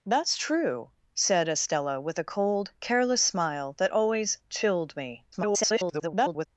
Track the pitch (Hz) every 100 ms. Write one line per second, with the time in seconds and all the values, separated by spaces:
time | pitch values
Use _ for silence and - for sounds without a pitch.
0 | - 254 339 - - 320 285 123 113 _
1 | _ - - 185 165 151 - 151 143 135
2 | 147 160 156 - 202 202 202 _ - 247
3 | 247 247 - 190 165 147 139 143 190 220
4 | 220 220 214 - _ - 214 180 156 -
5 | 131 120 _ - 208 202 214 220 180 151
6 | 160 180 214 151 160